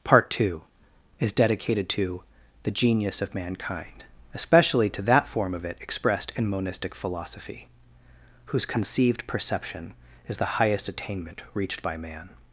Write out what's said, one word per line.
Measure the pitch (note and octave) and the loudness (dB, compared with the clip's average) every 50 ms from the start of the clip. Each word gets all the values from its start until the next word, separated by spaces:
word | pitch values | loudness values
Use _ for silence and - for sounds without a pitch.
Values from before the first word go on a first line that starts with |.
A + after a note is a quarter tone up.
| _ | _
Part | - C#3+ A#2+ - - | 8 6 6 6 4
two. | - - A2+ F#2+ E2+ D#2+ - _ _ _ _ _ _ _ _ _ _ _ | -2 0 0 0 0 -6 -12 _ _ _ _ _ _ _ _ _ _ _
is | C#3 G#2 | -2 0
dedicated | - - A#2 G#2+ A2 G2 - - A2+ G#2 F#2+ - | 4 4 4 4 4 0 0 -2 -2 0 -2 -2
to: | - - G2 F2+ F2+ F#2 - _ _ _ - _ _ _ - | -2 -2 -2 -2 -4 -8 -12 _ _ _ -20 _ _ _ -6
"The | - | -6
genius | G2+ - - A#2+ A2+ A2 G#2 G2 - - | -2 2 2 2 2 2 0 -2 -2 -4
of | G2+ - - | -4 -4 -4
mankind, | G2 F2+ F2+ F#2 - - - F#2+ E2 - - - - - - - - - - - | -8 -6 -6 -8 -8 -8 -8 -8 -8 -10 -12 -18 -20 -20 -20 -20 -20 -20 -14 -8
especially | - - - E3 E3+ D#3+ - - B2+ A2 G#2 | -8 2 8 8 8 8 6 4 4 2 2
to | - - G2 | 0 -2 2
that | A2 B2 C#3+ - | 6 4 4 4
form | - - A#2 G2+ F#2 F2+ | 2 -2 -2 -2 -2 -2
of | E2+ F2 | -4 -6
it | E2+ - - | -8 -8 -10
expressed | - - - - - A#2+ G2+ - - - - | -6 -6 -6 0 2 2 2 2 -2 -6 -2
in | - A2+ G#2 | -2 -2 0
monistic | G2 F#2+ F#2+ F#2 F2 - - F2+ - | 0 -2 -2 -4 -4 -4 -6 -8 -8
philosophy, | - - F#2+ F2+ E2+ E2 - - - - - - - - _ - - - - - - - - - - - - - - - | -6 -6 -4 -4 -4 -8 -8 -10 -12 -12 -12 -14 -14 -16 _ -20 -20 -20 -20 -20 -20 -20 -20 -20 -20 -20 -20 -20 -20 -10
whose | - - C3 - | -4 -2 -2 -2
conceived | - - A#2+ G2+ - - - B2+ A#2+ A#2 - - | -2 -2 -2 -2 0 2 4 4 4 2 0 -4
perception | - - A#2 - - G#2 F2+ - - - E2 E2+ F#2+ - - - - - - _ - | -4 -4 -2 0 0 -2 -2 -4 -8 -12 -12 -12 -14 -16 -20 -20 -20 -20 -20 _ -8
is | G#2 | -4
the | - - - - - | -4 -2 -4 0 2
highest | A#2 G#2+ G#2 G2+ - | 2 2 4 2 0
attainment | G2+ F#2+ - - - G2+ F#2+ E2 E2 E2 - - - - | 0 -2 -4 -8 -8 -8 -8 -8 -10 -12 -16 -18 -8 -4
reached | G#2 G2 F#2 - - - | -4 -4 -4 -6 -6 -6
by | F2+ E2 | -6 -6
man." | D#2+ E2 D#2+ D#2+ D#2 E2+ F#2 - - - _ | -6 -10 -10 -12 -14 -14 -16 -20 -20 -20 _